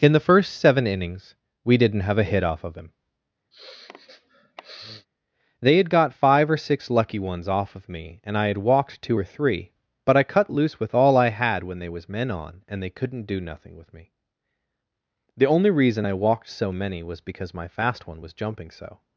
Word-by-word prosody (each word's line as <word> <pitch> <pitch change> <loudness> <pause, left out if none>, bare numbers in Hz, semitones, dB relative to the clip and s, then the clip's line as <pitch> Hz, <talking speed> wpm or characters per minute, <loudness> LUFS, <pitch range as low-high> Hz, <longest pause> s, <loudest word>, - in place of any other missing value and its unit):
In 145 0 +7
the 155 0 +2
first 180 +1 +5
seven 135 -4 +4
innings 95 -1 -7 0.3
we 120 +1 +5
didn't 105 -5 +1
have 105 - -1
a 110 - +4
hit 100 -1 -1
off 80 -2 -3
of 85 - -11
him. 85 -3 -18 2.7
They 140 +7 +6
had 190 -3 +3
got 160 -6 +3
five 140 +3 +4
or 155 - +2
six 145 -2 -4
lucky 115 -3 0
ones 90 -2 -8
off 100 +1 -3
of 95 +1 -19
me 85 0 -14
and 105 0 -5
I 105 0 +1
had 100 - -3
walked 130 +7 +1
two 115 - -2
or 100 -5 -2
three, - - -3 0.3
but 135 0 +5
I 140 - +7
cut 200 +8 +1
loose 150 +1 -2
with 110 0 -6
all 130 +1 +6
I 125 -1 +5
had 115 -4 -1
when 90 0 -10
they 85 -1 -10
was 85 0 -13
men 115 +6 -5
on 85 0 -11
and 100 -2 -9
they 95 - -6
couldn't 125 +3 -9
do 95 -2 -6
nothing 80 -3 -15
with 85 +1 -24
me. 80 0 -24 1.3
The 130 - +4
only 165 +8 +4
reason 125 - +2
I 100 - -2
walked 110 +4 -1
so 95 - -5
many 95 -2 -7
was 85 0 -12
because 95 -1 -12
my 85 -2 -11
fast 115 +6 -4
one 80 -1 -16
was 85 0 -18
jumping 105 -5 -9
so. - - -19
105 Hz, 205 wpm, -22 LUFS, 90-130 Hz, 2.7 s, In